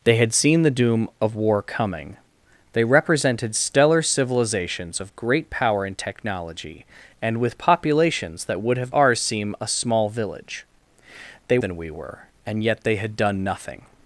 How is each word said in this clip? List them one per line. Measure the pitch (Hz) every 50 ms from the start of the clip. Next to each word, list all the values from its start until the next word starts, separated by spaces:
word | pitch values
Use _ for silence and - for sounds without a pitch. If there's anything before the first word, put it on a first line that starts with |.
| _
They | 120 113
had | 113 117 117 -
seen | - - 147 160 165 165
the | 151
doom | 127 123 123 117 117 113 113 - _ _
of | 110 107 113
war | 107 107 110 107 101
coming. | - - - - 113 101 87 78 71 - - - _ _ _ _ _ _ _ _ _ _ -
They | 117 117
represented | 113 131 151 - - 165 143 - 135 120 113 123 110 104
stellar | - - - - 139 143 151 165 165
civilizations | 156 - - - 135 123 127 123 120 107 107 98 90 85 - - 90 85 82 -
of | 95 92 _
great | - - 117 131 160 156 _
power | - - 131 117 104 101 98
and | 95 95
technology, | - - 107 98 - - 107 98 90 85 82 82 - - 78 82 - - _ - - - - _ _
and | - 113 113
with | 113 123 120 - -
populations | - - 175 170 - 156 147 151 165 165 - - - 82 80 87 -
that | - 104 90 104
would | 117 123 127
have | 123 127 131
ours | 143 143 131 117 -
seem | - - 113 107 104 104 101 _
a | 120
small | 113 - - - 120 113 113 107 104
village; | 107 117 110 92 76 - - - - - - _ _ _ _ _ _ _ _ - - - - - - - _ -
they | 123
than | 123 117 92 90
we | 85 82 80
were, | 76 80 71 - - - - _ _ _ _
and | 107 107 110 107
yet | 113 107 - -
they | 113 110
had | 98 107 110 107
done | 107 110 104 101 95 95
nothing. | 98 90 - - - 65 - - _ _ _ _